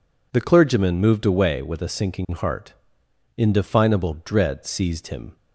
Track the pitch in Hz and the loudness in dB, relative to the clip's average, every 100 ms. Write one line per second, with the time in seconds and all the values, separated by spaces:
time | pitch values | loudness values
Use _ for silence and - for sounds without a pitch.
0 | _ _ _ 123 - 175 147 120 95 87 | _ _ _ -4 4 6 6 2 0 2
1 | 107 107 107 92 90 67 69 80 85 - | 2 2 2 2 0 0 -8 -8 -8 -6
2 | 98 - 92 85 87 55 - _ _ _ | -6 -6 -8 -6 -6 -6 -12 _ _ _
3 | _ _ _ - 110 101 92 110 110 104 | _ _ _ -2 2 2 2 2 2 2
4 | 85 78 - 107 82 67 - - 90 82 | -2 -8 -2 0 0 -4 -10 -4 -4 -4
5 | - 67 53 - _ | -8 -12 -12 -20 _